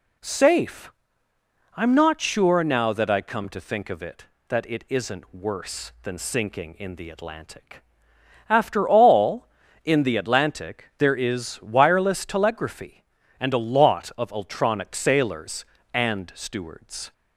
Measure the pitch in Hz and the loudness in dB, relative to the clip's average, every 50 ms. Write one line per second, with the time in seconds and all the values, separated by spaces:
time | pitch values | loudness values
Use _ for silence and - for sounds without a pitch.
0 | _ _ _ _ - - - - 269 294 349 311 127 - - - - - _ _ | _ _ _ _ -14 -12 0 4 4 4 6 4 0 -4 -8 -18 -20 -20 _ _
1 | _ _ _ _ _ _ _ _ _ _ _ _ _ _ _ - 214 247 254 285 | _ _ _ _ _ _ _ _ _ _ _ _ _ _ _ -2 0 2 4 4
2 | 311 320 311 - - - - 214 196 175 175 175 165 156 135 123 117 113 107 104 | 4 2 2 0 -4 -4 0 2 4 4 4 2 2 2 0 2 2 0 0 0
3 | 110 107 104 98 95 - - 110 98 98 - 95 - - 113 104 95 - 95 80 | 0 2 2 0 0 -4 -8 -8 -8 -8 -12 -14 -10 -6 -8 -8 -6 -8 -10 -10
4 | 87 82 - - - _ _ _ _ _ 123 117 110 - 117 110 - _ 135 131 | -10 -14 -14 -16 -20 _ _ _ _ _ -4 -4 -4 -4 -10 -10 -6 _ -4 -4
5 | 117 - 104 90 - _ - 92 90 107 101 90 - - - - - - _ _ | -4 -6 -12 -12 -14 _ -20 -8 -6 -6 -6 -6 -10 -12 -12 -12 -14 -16 _ _
6 | - 101 90 85 - - - 123 107 98 - 98 87 78 76 _ 101 92 92 87 | -12 -10 -10 -8 -10 -4 -4 -4 -4 -4 -8 -10 -12 -12 -14 _ -12 -12 -12 -12
7 | 85 82 80 - 85 82 78 80 80 - - - _ _ - - _ _ _ _ | -14 -16 -14 -14 -14 -14 -14 -14 -18 -20 -20 -20 _ _ -20 -20 _ _ _ _
8 | _ _ _ _ _ _ _ _ _ _ 220 226 214 - - 214 190 - 185 214 | _ _ _ _ _ _ _ _ _ _ 2 2 2 0 -2 -2 2 4 6 8
9 | 240 233 143 104 104 123 190 247 _ _ _ _ _ _ _ _ _ 156 165 151 | 8 8 8 6 4 2 -2 -6 _ _ _ _ _ _ _ _ _ 0 2 2
10 | 143 127 117 104 87 110 120 131 147 156 - - 80 85 101 - - _ _ _ | 2 0 0 -2 -2 2 2 2 2 0 -4 -8 -14 -14 -14 -18 -20 _ _ _
11 | 147 139 139 120 127 120 123 123 120 - - - 95 101 110 127 139 160 180 190 | 0 0 2 0 -2 -2 -2 -4 -6 -10 -14 -14 -12 0 4 4 6 6 4 2
12 | 190 196 185 - - - - 196 196 220 226 - 147 113 - - - - _ _ | 0 -2 -2 -4 -8 -6 -2 0 0 0 0 -4 -8 -8 -8 -12 -18 -18 _ _
13 | _ _ _ _ _ _ _ _ 127 135 127 123 113 113 127 139 151 135 95 82 | _ _ _ _ _ _ _ _ -2 0 0 0 -2 0 4 6 6 6 4 0
14 | - - - - 120 - 101 107 98 - - - 147 117 110 101 90 _ - - | -6 -14 -8 -8 -8 -6 -6 -10 -10 -10 -4 -2 -2 0 0 -2 -6 _ -10 -4
15 | - 143 131 143 131 104 87 78 80 98 - - - _ _ _ _ _ - 123 | 0 0 2 2 0 -2 -6 -10 -12 -14 -14 -14 -16 _ _ _ _ _ -4 -4
16 | 120 117 107 98 92 - - - - - - 104 85 80 - - - _ - - | -2 -2 -4 -6 -8 -12 -14 -16 -14 -10 -10 -10 -10 -10 -16 -20 -20 _ -16 -16
17 | - - _ _ _ _ _ | -16 -16 _ _ _ _ _